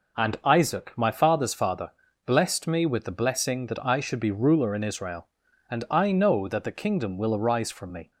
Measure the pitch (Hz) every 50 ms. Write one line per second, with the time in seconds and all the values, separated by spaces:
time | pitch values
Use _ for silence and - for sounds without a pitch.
0 | _ _ _ - 113 110 110 - - 135 147 175 160 - - - - - - -
1 | 113 113 - - 156 160 165 156 135 110 - - 113 95 92 - 90 - _ _
2 | _ _ _ _ _ - - 165 180 - - - - 170 165 165 170 160 127 107
3 | - - 90 - 117 131 127 - - 139 127 127 127 113 117 - - 123 127 143
4 | 139 - - 120 113 107 98 101 117 143 160 156 127 104 101 104 107 107 95 -
5 | 98 90 87 85 - _ _ _ _ _ _ _ _ _ 123 117 - - 143 165
6 | 196 208 190 185 202 208 147 104 95 92 101 107 - 117 - - - 107 208 175
7 | 117 98 92 92 110 110 110 101 107 120 120 117 113 - - - 104 90 90 85
8 | 80 _ _ _